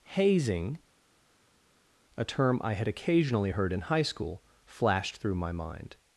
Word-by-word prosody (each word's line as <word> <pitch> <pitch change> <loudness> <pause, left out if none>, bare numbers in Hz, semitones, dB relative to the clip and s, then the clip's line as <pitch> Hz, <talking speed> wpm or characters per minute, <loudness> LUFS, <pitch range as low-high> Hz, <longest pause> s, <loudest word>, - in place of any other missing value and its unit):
"Hazing", 155 - +2 1.4
a - - -2
term 125 -2 +2
I 115 - -1
had 110 +1 -2
occasionally 120 - +2
heard 95 -1 -1
in 90 +2 -2
high 160 -1 +2
school, - - -5 0.2
flashed 95 +1 0
through 100 -4 -3
my 85 -1 -3
mind. 80 -2 -9
105 Hz, 135 wpm, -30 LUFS, 95-145 Hz, 1.4 s, Hazing